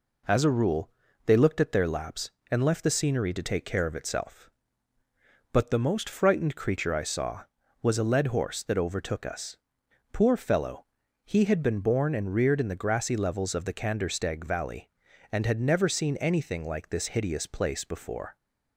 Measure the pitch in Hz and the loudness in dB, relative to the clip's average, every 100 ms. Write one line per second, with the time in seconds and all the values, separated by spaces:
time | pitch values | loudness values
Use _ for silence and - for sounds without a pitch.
0 | _ _ - 107 151 120 107 78 - _ | _ _ 0 2 4 4 2 2 -4 _
1 | _ _ - 110 151 - 151 104 87 76 | _ _ 4 6 6 4 0 2 2 -2
2 | 80 - - _ _ 120 139 165 160 - | -6 -10 -12 _ _ 0 2 2 0 0
3 | 147 131 95 90 85 92 - 101 82 78 | 0 0 0 -2 -2 -4 -2 -2 0 -4
4 | - 60 - - - _ _ _ _ _ | -4 -4 -6 -14 -20 _ _ _ _ _
5 | _ _ _ _ _ 123 - 120 127 214 | _ _ _ _ _ 0 2 0 0 -2
6 | - - 190 185 160 - - 95 85 78 | -6 2 2 4 0 -2 -4 -2 -2 -2
7 | 76 - 64 57 - _ _ _ 120 110 | -2 -4 -4 -6 -16 _ _ _ 0 0
8 | 110 127 143 113 73 - - 95 87 95 | 2 2 2 0 -2 -6 -2 -2 0 -4
9 | - 104 - - - - _ _ _ _ | -4 -6 -6 -10 -12 -16 _ _ _ _
10 | _ - 226 247 - 90 67 64 _ _ | _ 2 2 2 0 0 0 -10 _ _
11 | _ _ _ 202 202 196 135 104 104 127 | _ _ _ 2 4 2 2 0 2 2
12 | 147 127 98 101 127 143 117 90 104 113 | 0 -2 0 2 2 2 -2 -2 -2 0
13 | - 117 98 95 95 87 95 - 110 107 | 0 0 0 0 -2 -2 -4 -4 -4 -2
14 | 92 - 87 80 78 87 69 60 - _ | -4 -2 -4 -4 -4 -4 -4 -8 -16 _
15 | _ - _ 104 107 113 127 175 185 - | _ -20 _ -2 0 0 2 2 2 0
16 | 151 - 151 175 - 85 80 80 - 82 | -2 0 0 0 -2 -6 -4 -6 -4 -6
17 | - 117 104 73 - - 87 67 - - | -2 -2 -2 -4 -6 -4 -4 -4 -8 -10
18 | - 58 - _ _ _ _ | -8 -8 -10 _ _ _ _